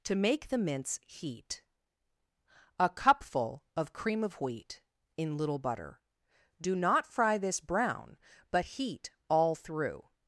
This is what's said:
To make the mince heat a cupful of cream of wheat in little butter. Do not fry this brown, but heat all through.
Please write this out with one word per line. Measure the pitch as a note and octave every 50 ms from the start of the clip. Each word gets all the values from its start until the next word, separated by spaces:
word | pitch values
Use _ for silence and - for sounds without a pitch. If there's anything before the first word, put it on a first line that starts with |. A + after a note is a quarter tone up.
| _
To | - G3
make | G3 G3 G#3+ C#4+ D4+ - -
the | C4
mince | A#3+ G3+ D#3+ C#3 C3+ C3+ - - - _
heat | _ - - - D3 A#2+ G#2+ _ _ - - _ _ _ _ _ _ _ _ _ _ _ _ _ _ _ _ _ _ _ - - _ _ -
a | F#3 F3
cupful | - - - C4 C#4 - - - - C#3 A#2 A2+ - C#3 _ _ _
of | E3 D#3+ - -
cream | - - A3 G#3+ A3 A3
of | G3+ - -
wheat | C#3 C3 A#2 G#2+ - _ - - _ _ _ _ _ _ _
in | - D#3+ D#3 D3+
little | D3 D#3 D3+ D3 C#3
butter. | C3 C3 A#2 - D#2 C#2+ - _ _ _ _ _ _ _ _ _ _ _ _ _
Do | E3 F3+ F#3+
not | F#3 F3 F3+ C4+ D#4 D4+
fry | - - - A#3 G#3+ G#3+
this | G#3 F#3+ F#3+ F3 -
brown, | - - E3+ G#3 B3 G#3 B2 - - - - _ _ - - - _ _
but | - F3+ F3
heat | - - - C4+ A#3 D#3 - - - _ _ _ _
all | D#3 D#3+ E3 E3 D#3+
through. | - - - D#3+ D#3 D3+ A#2+ C#2+ - - _ _ _ _